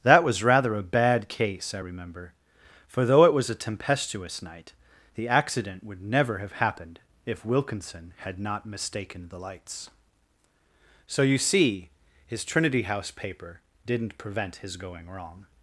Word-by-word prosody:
That 170 - +10
was 110 - 0
rather 125 -2 +5
a 105 - -5
bad 120 +3 +3
case, 100 -4 -4
I 100 - -7
remember; 90 -1 -13 0.5
for 125 - -1
though 135 +7 +9
it - - +8
was 125 -4 0
a - - -3
tempestuous 110 -4 -3
night, 85 -2 -17 0.4
the 115 +1 -6
accident 120 -8 0
would 100 -4 -15
never 115 0 +1
have 100 0 -11
happened 85 -7 -3 0.2
if - - -8
Wilkinson 105 - -4
had 95 0 -10
not 105 +2 -6
mistaken 100 -3 -8
the 90 - -15
lights. 95 -1 -12 1.2
So 140 - -1
you 135 0 +4
see 105 - +3 0.4
his 115 +8 -7
Trinity 160 -7 +2
House 100 -3 -5
paper 85 0 -12 0.3
didn't 115 -4 -4
prevent 100 -3 -7
his 95 -2 -11
going 90 -2 -14
wrong.' 95 +1 -15
100 Hz, 155 wpm, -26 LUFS, 90-120 Hz, 1.2 s, That